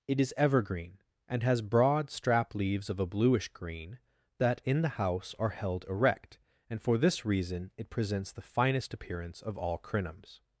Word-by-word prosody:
It 135 Hz, 0 st, 0 dB
is 135 Hz, -2 st, +3 dB
evergreen, 100 Hz, -11 st, +2 dB, 0.3 s
and 125 Hz, -1 st, -2 dB
has 125 Hz, -1 st, +3 dB
broad 130 Hz, +7 st, +4 dB
strap 115 Hz, -3 st, +1 dB
leaves 100 Hz, 0 st, -2 dB
of 100 Hz, -2 st, -4 dB
a 95 Hz, -, +2 dB
bluish 110 Hz, +6 st, +3 dB
green 85 Hz, +7 st, -11 dB, 0.4 s
that, 125 Hz, -1 st, +2 dB
in 135 Hz, +4 st, +2 dB
the 160 Hz, -, +2 dB
house, 95 Hz, -2 st, -1 dB
are 110 Hz, +1 st, +1 dB
held 90 Hz, -2 st, -5 dB
erect, 95 Hz, +1 st, +1 dB, 0.3 s
and 110 Hz, -2 st, -6 dB
for 115 Hz, +1 st, +3 dB
this 170 Hz, -1 st, +3 dB
reason 95 Hz, -2 st, -2 dB
it 110 Hz, -1 st, -10 dB
presents 100 Hz, -4 st, -3 dB
the -, -, -12 dB
finest 130 Hz, 0 st, +1 dB
appearance 85 Hz, 0 st, -9 dB
of 110 Hz, -2 st, -7 dB
all 85 Hz, -1 st, -3 dB
Crinums. 90 Hz, -6 st, -6 dB
105 Hz, 175 wpm, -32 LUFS, 95-125 Hz, 0.4 s, broad